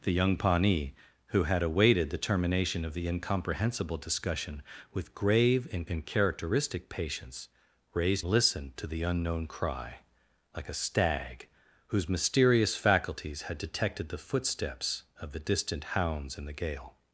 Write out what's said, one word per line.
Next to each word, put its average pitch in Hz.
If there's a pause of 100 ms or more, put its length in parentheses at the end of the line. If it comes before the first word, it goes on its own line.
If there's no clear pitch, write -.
The 95
young 92
Pawnee, 87 (320)
who 95
had 87
awaited 87
the 80
termination 90
of 78
the 87
incomprehensible 87
discussion, 76 (280)
with -
grave 120
and 85
and 80
characteristic 95
patience, - (460)
raised 87
listened 87
to 80
the 80
unknown 85
cry, 65 (560)
like 73
a 73
stag, 71 (400)
whose 90
mysterious 117
faculties 82
had 80
detected -
the 87
footsteps - (180)
of 73
the 80
distant 85 (120)
hounds 78
in 73
the 73
gale. 69 (140)